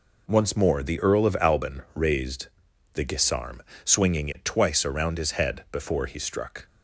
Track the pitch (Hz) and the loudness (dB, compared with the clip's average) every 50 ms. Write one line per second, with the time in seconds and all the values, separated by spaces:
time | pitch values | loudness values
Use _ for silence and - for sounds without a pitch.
0 | _ _ _ _ _ - 104 110 107 98 - 107 98 90 71 73 71 73 85 - | _ _ _ _ _ 2 4 4 4 4 2 4 4 4 4 2 0 -2 -2 2
1 | - 98 101 104 110 107 95 - 82 80 78 76 - 69 67 67 - _ _ 76 | 4 4 4 6 4 2 2 2 4 4 4 2 0 -6 -8 -12 -16 _ _ -2
2 | 80 78 73 67 65 65 65 - - - _ _ _ _ _ _ _ _ _ - | 0 0 0 0 -2 -6 -8 -10 -12 -18 _ _ _ _ _ _ _ _ _ -6
3 | 71 65 - 71 - - - 62 58 62 - - - _ - - - - - 104 | -6 -4 -2 -2 -2 -2 -2 -4 -6 -10 -14 -16 -18 _ -20 -10 0 0 2 4
4 | 98 92 85 78 73 73 - - _ - - 110 107 85 76 - - 71 69 78 | 4 2 2 0 -4 -6 -8 -8 _ -4 2 2 2 2 2 -2 -2 -2 -2 -2
5 | 80 82 82 80 78 76 - - 78 62 - - - _ - 67 - - 82 71 | -2 -2 -2 -2 -4 -4 -2 -2 -2 -2 -4 -8 -12 _ -10 -10 -6 -4 -4 -4
6 | 65 - - - - - - - - - _ - - _ _ _ | -4 -6 -8 -10 -10 -8 -8 -8 -10 -10 _ -18 -20 _ _ _